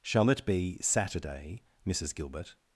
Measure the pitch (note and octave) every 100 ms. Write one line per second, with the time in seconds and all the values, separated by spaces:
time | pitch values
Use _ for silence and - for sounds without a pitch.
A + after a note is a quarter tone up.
0 | - A2 A2+ C3+ - F#2 F2+ F2 - A#2
1 | G2 - D2+ C#2 D2+ G#2 _ _ G2+ F2
2 | D2+ - C#2+ D#2 E2+ - _